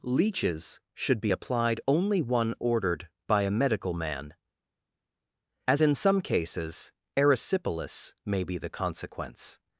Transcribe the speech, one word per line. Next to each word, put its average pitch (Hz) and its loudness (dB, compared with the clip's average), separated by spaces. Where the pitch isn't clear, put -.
Leeches 123 0
should 117 -2
be 104 2
applied 117 0
only 185 2
one 117 0
ordered 98 0
by 104 2
a 98 0
medical 107 0
man, 76 -4
as 143 4
in 147 6
some 196 2
cases 82 -2
erysipelas 131 0
may 98 0
be 90 -4
the 82 -6
consequence. - -6